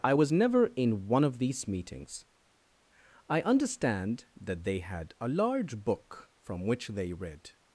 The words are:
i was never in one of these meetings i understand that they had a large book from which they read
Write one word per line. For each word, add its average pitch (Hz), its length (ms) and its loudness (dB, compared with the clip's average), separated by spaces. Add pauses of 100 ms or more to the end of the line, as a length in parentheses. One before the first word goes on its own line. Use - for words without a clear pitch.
i 135 100 4
was 143 220 4
never 220 360 4 (100)
in 110 320 2
one 127 160 4
of 131 140 0
these 127 280 -2
meetings 87 580 -8 (1040)
i - 140 2
understand 127 840 0 (140)
that 92 240 -6
they 95 160 0
had 85 400 -10
a 120 80 -4
large 185 560 -2
book - 460 -6 (120)
from 90 240 -6
which 120 220 -2
they 98 240 -4
read 85 400 -12 (220)